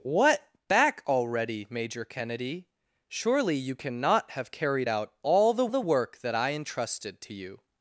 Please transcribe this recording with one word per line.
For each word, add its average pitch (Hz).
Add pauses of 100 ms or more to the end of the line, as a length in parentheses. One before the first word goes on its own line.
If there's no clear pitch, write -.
"What! 208 (260)
Back 247
already, 117
Major 117
Kennedy? 123 (400)
Surely 233
you 131
cannot 139
have 131
carried 135
out 107
all 202
the 240
the 254
work 151
that 120
I 123
entrusted 113
to -
you?" 98 (180)